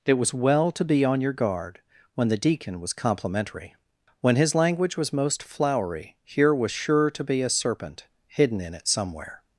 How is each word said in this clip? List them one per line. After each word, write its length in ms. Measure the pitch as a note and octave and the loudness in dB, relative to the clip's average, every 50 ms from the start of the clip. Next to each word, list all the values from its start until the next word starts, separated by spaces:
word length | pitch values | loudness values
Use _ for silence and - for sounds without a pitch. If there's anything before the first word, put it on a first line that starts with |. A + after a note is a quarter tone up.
| _ | _
It 80 | - C3+ | 2 2
was 200 | B2+ A#2+ - - | 2 2 -2 -2
well 380 | B2+ B2 C3+ C#3+ D3+ D#3+ F3 | 0 2 4 4 4 2 0
to 120 | - - F3+ | 0 -2 0
be 220 | D#3 D3+ C#3+ C3+ | 2 2 4 4
on 160 | C3 C3+ C3+ | 2 2 0
your 120 | C3 C#3 C3 | 0 -2 0
guard 460 | - B2 G#2 F#2 F2 E2+ F2 F2+ - _ _ _ - _ _ _ | 0 0 0 0 -4 -6 -8 -12 -18 _ _ _ -20 _ _ _
when 140 | - A#2+ A2 | 0 2 2
the 80 | A2 | 2
Deacon 420 | G#2 - D#3 E3 D3 - - F#2 F2 | 2 2 0 0 0 -4 -10 -8 -8
was 100 | E2+ F2 | -6 -8
complimentary. 840 | - - - A#2 G#2 - - F#2+ F2+ G#2 G#2 - - F2+ - - _ _ _ _ _ _ _ _ _ _ | -8 -2 0 -2 -2 0 -4 -4 -2 -2 -4 -4 -10 -14 -14 -16 _ _ _ _ _ _ _ _ _ _
When 140 | - B2 A#2+ | 2 2 4
his 200 | B2+ D#3+ D#3 D3+ | 4 4 4 4
language 420 | E3 E3 E3+ F3 E3+ F#3 F3+ - | 2 2 2 2 0 -2 -4 -2
was 160 | - D#3 - - | -4 -4 -2 -2
most 300 | C#3+ C#3 C#3+ - - - | -2 0 -2 -2 -6 -8
flowery 760 | - - - D3+ C#3+ C#3 B2 G2 F2 E2+ D#2 D#2 - _ _ _ | -18 -4 -2 0 0 0 0 -2 -4 -6 -8 -10 -14 _ _ _
here 320 | - - C#3+ C#3+ D3+ D3+ | -6 2 4 4 4 4
was 160 | C3+ A2+ G2+ | 2 0 -2
sure 400 | - - - - D3+ D3+ D3+ D3+ | -4 -6 -2 2 2 2 2 0
to 120 | - - C#3+ | -2 -4 -4
be 180 | C#3 C3+ C3 | -2 -2 0
a 80 | C3 A#2+ | 0 0
serpent 580 | - - - B2 A2 - - D#2 C#2+ - - _ _ _ _ | -2 0 0 -2 -2 -4 -6 -12 -12 -16 -20 _ _ _ _
hidden 340 | _ - - D3 B2 A2+ G2 | _ 2 2 2 2 2 -4
in 120 | F2 E2 F2 | -4 -6 -10
it 140 | D#2+ _ | -8 _
somewhere. 560 | - - A2 G2+ F#2 D#2+ D#2 C#2 - - - _ _ _ | -2 -2 -2 -2 -4 -6 -10 -14 -14 -16 -20 _ _ _